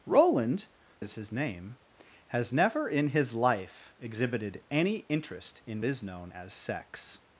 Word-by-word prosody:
Roland 295 - +6 0.3
(is 105 0 -7
his 105 -1 -9
name) 115 -4 -4 0.5
has 120 0 -1
never 225 - +4
in 145 0 +2
his 140 -4 +2
life 115 -5 +1
exhibited 115 -2 -3
any 185 +8 +2
interest 150 0 -4
in 110 -1 -7
is 130 -2 -1
known 90 -2 -10
as 90 +1 -10
sex. - - -4
120 Hz, 140 wpm, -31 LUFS, 105-150 Hz, 0.5 s, Roland